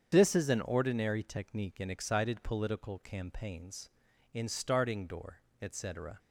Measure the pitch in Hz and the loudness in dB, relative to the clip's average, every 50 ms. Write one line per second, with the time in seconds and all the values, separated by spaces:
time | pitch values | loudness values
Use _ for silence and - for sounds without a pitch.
0 | _ _ - 175 202 - - 180 156 139 127 110 - - 120 123 127 131 120 113 | _ _ 8 8 8 8 6 2 4 4 2 2 2 2 2 2 2 2 2 2
1 | 110 107 107 110 104 - - 110 98 _ - 107 104 90 - - 98 95 95 - | 2 2 0 0 -2 -4 -6 -8 -6 _ -4 -4 -4 -4 -4 -6 -6 -6 -4 -6
2 | - - 113 104 110 117 117 - - - 117 107 107 104 107 - - 104 98 92 | -2 0 2 2 2 2 -2 -4 -4 -4 -2 -2 0 -2 -2 -4 -6 -10 -10 -10
3 | _ - - 98 90 87 - - 113 104 90 82 85 95 98 - - - _ _ | _ -10 -8 -6 -6 -6 -6 -8 -8 -8 -8 -10 -12 -12 -14 -14 -16 -16 _ _
4 | _ _ _ _ _ _ - 117 113 110 - - - - 131 127 127 120 110 101 | _ _ _ _ _ _ -6 -6 -4 -4 -4 -6 -2 2 2 2 2 2 -2 -4
5 | 92 85 87 80 - - 85 _ _ _ _ _ 101 98 - - - 95 85 85 | -6 -8 -8 -10 -10 -12 -14 _ _ _ _ _ -10 -10 -8 -6 -6 -6 -6 -6
6 | 82 80 - - _ _ | -10 -10 -12 -14 _ _